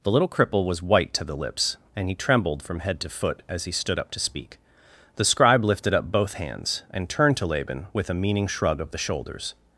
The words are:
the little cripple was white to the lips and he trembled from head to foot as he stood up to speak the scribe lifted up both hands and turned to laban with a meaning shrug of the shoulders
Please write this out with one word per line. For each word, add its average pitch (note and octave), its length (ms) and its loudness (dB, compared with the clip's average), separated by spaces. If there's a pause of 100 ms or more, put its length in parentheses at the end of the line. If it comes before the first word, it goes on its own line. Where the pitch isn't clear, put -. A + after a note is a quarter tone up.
the G2+ 80 2
little D3 180 4
cripple G#2 360 2
was F2 160 -2
white F2+ 320 4
to - 100 -4
the D2+ 140 -6
lips - 400 -4 (180)
and F#2+ 140 -2
he F#2+ 60 -2
trembled F2 480 2
from E2+ 160 -6
head F2+ 220 -4
to D#2+ 80 -8
foot - 380 -4
as F2 180 -6
he F2+ 60 -6
stood - 280 -2
up - 120 -6
to - 80 -10
speak - 400 -8 (580)
the A2 80 0
scribe B2 380 6
lifted G2+ 300 2
up F2 180 0
both G2+ 240 0
hands B1+ 540 -6
and F#2 180 -6
turned D3 300 2
to - 80 -2
laban C#2+ 460 -4
with - 180 -2
a F2+ 120 -2
meaning G2+ 260 2
shrug D#2 320 0
of D#2 120 -6
the E2+ 60 -10
shoulders - 580 -6 (240)